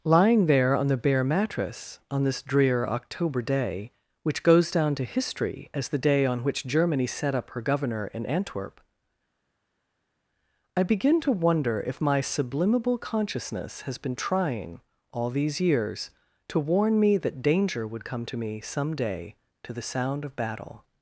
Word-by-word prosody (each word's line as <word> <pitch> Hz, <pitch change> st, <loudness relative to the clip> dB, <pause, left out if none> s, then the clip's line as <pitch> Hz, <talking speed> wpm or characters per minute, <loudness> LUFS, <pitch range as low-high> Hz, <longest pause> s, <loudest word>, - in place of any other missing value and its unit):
Lying 185 Hz, +5 st, +6 dB
there 135 Hz, -3 st, +5 dB
on 140 Hz, 0 st, +2 dB
the 135 Hz, -1 st, +2 dB
bare 130 Hz, +1 st, +2 dB
mattress, 190 Hz, +11 st, -2 dB
on 140 Hz, 0 st, 0 dB
this 135 Hz, -2 st, 0 dB
drear 135 Hz, -3 st, +2 dB
October 125 Hz, +3 st, -3 dB
day 125 Hz, -5 st, -2 dB, 0.3 s
which 155 Hz, -2 st, -2 dB
goes 170 Hz, 0 st, +7 dB
down 155 Hz, -4 st, +2 dB
to 135 Hz, -2 st, -3 dB
history 255 Hz, -, -3 dB
as 140 Hz, -4 st, -3 dB
the 145 Hz, -, -1 dB
day 140 Hz, 0 st, +3 dB
on 125 Hz, -1 st, -1 dB
which 140 Hz, -1 st, -1 dB
Germany 150 Hz, -1 st, +2 dB
set 140 Hz, +2 st, -2 dB
up 125 Hz, -, -3 dB
her 125 Hz, -, -6 dB
Governor 120 Hz, -6 st, -1 dB
in 115 Hz, -1 st, -7 dB
Antwerp, 150 Hz, -, -4 dB, 2.0 s
I 185 Hz, -, +5 dB
begin 225 Hz, -, +3 dB
to 290 Hz, -, +1 dB
wonder 165 Hz, -, +1 dB
if 125 Hz, +4 st, -6 dB
my 140 Hz, -2 st, +3 dB
sublimable 180 Hz, -, +1 dB
consciousness 215 Hz, -3 st, -4 dB
has 130 Hz, -2 st, -6 dB
been 130 Hz, -3 st, -5 dB
trying, 130 Hz, -, -2 dB, 0.3 s
all 120 Hz, 0 st, -2 dB
these 145 Hz, +5 st, -1 dB
years, 130 Hz, -12 st, 0 dB, 0.4 s
to -, -, +1 dB
warn 200 Hz, +8 st, +3 dB
me 205 Hz, -1 st, +5 dB
that 135 Hz, -8 st, -5 dB
danger 150 Hz, -, +2 dB
would 115 Hz, -1 st, -10 dB
come 120 Hz, -2 st, -6 dB
to 120 Hz, -, -7 dB
me 110 Hz, -2 st, -5 dB
some 145 Hz, +7 st, -3 dB
day 95 Hz, -, -5 dB, 0.3 s
to -, -, -10 dB
the 120 Hz, -, -7 dB
sound 130 Hz, +5 st, -3 dB
of 140 Hz, -2 st, -9 dB
battle. 110 Hz, -4 st, -7 dB
140 Hz, 165 wpm, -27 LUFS, 125-170 Hz, 2.0 s, goes